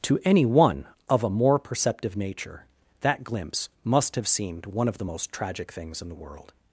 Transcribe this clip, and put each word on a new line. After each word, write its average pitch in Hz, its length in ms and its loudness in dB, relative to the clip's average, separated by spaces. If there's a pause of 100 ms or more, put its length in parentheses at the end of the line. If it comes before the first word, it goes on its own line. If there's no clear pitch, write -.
To - 220 2
any 185 220 6
one 117 400 6 (220)
of 120 140 4
a 107 60 0
more 123 300 4
perceptive 110 580 -4
nature 95 480 -8 (360)
that 135 220 -2
glimpse 107 460 -8 (140)
must 131 320 2
have 110 120 -4
seemed 87 380 -4
one 107 220 -2
of 110 100 -4
the 104 80 -6
most 85 300 -6
tragic 92 400 -8
things 82 280 -12
in 85 60 -12
the 85 80 -12
world. 73 380 -16 (200)